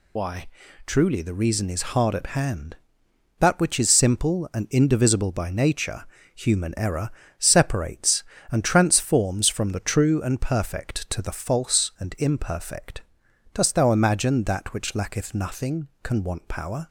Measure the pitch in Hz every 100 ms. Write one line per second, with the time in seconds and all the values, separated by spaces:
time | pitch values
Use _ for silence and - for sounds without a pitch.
0 | _ 107 92 90 - - - - - 135
1 | 185 90 82 90 113 107 95 90 - 127
2 | 113 95 - 135 139 90 76 - _ _
3 | _ _ _ _ - - 165 - 110 -
4 | 127 120 151 180 156 113 104 127 139 120
5 | 117 101 101 90 87 95 147 - - -
6 | - - - - - 101 82 - 107 80
7 | 104 - - _ - 175 - 98 82 -
8 | - - - - - 113 - 180 180 -
9 | - 143 98 95 110 - 101 92 - 151
10 | 151 156 127 131 - 120 - - - -
11 | - - 95 - - 123 127 - - _
12 | 92 - 143 147 - 82 - - - -
13 | - _ _ _ _ - 190 - 127 107
14 | 110 104 127 135 101 98 - 104 - 104
15 | 101 107 - 104 92 - 127 160 147 _
16 | - 117 90 87 _ - 78 110 160